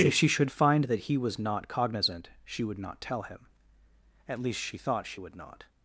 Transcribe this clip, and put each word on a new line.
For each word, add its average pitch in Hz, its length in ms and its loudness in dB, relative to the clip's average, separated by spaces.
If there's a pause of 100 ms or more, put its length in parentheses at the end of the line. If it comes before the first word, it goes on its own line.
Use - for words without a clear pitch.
If 139 80 6
she - 140 6
should 143 240 2
find 147 340 4
that 120 160 0
he 143 160 -2
was 120 220 -2
not 107 280 -2
cognizant, 104 640 0 (160)
she - 180 -4
would 104 160 -2
not 95 220 -8
tell 117 220 -6
him; - 240 -14 (800)
at 123 120 -6
least 123 200 -2
she - 180 -6
thought 113 320 -2
she - 140 -12
would 92 180 -12
not. - 300 -16 (180)